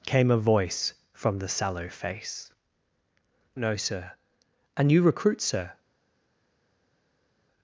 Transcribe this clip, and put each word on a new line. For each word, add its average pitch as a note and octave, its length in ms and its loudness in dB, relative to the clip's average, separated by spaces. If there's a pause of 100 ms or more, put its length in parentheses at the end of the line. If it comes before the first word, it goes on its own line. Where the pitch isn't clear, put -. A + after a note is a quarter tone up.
came B2+ 260 4
a A#2+ 60 4
voice G#2+ 560 0 (200)
from G2+ 260 -2
the F#2+ 80 -6
sallow F#2 400 -6
face. - 640 -12 (1080)
"Know, A2 180 0
sir; F2+ 360 -8 (640)
a C#3+ 60 2
new D#3 200 6
recruit, F3 380 2
sir. F#2 320 -4 (1900)